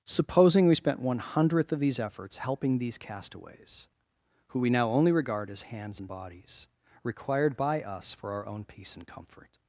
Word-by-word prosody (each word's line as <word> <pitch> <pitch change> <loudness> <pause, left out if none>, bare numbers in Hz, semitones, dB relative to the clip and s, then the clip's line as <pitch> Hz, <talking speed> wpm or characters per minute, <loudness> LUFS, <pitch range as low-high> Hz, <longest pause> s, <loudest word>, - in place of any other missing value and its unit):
"Supposing 180 +3 +6
we 165 - +8
spent 145 -2 0
one 125 -1 -1
hundredth 160 +3 +1
of 155 - -1
these 140 -3 0
efforts 100 -3 -8
helping 130 0 -1
these 120 -2 -5
castaways, - - -14 0.6
who - - -5
we 125 -1 +1
now 120 -2 +3
only 150 +8 +5
regard 110 -11 -1
as 100 0 -8
hands 105 -3 -12
and 95 0 -13
bodies, 95 -1 -13 0.4
required 140 0 -1
by 150 +3 -1
us 95 -3 -9
for 100 - -11
our 100 0 -6
own 105 +1 -11
peace 100 -2 -11
and - - -18
comfort. - - -21
125 Hz, 180 wpm, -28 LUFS, 105-150 Hz, 0.6 s, we